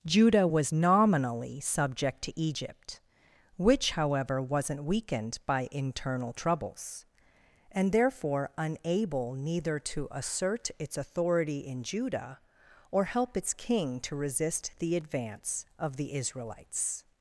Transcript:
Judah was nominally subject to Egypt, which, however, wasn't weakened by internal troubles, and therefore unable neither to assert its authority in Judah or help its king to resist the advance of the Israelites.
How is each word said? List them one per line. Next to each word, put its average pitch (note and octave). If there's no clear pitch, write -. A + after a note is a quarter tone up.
Judah G#3
was D#3
nominally D#3
subject C3+
to -
Egypt, -
which, G#3+
however, C#3
wasn't C#3+
weakened C3
by C3
internal C3
troubles, -
and F#3+
therefore E3
unable D#3
neither D3+
to -
assert F#3
its -
authority E3+
in B2+
Judah C3+
or G3
help B3
its -
king D3+
to -
resist C#3+
the E3+
advance C3
of C#3+
the C#3+
Israelites. -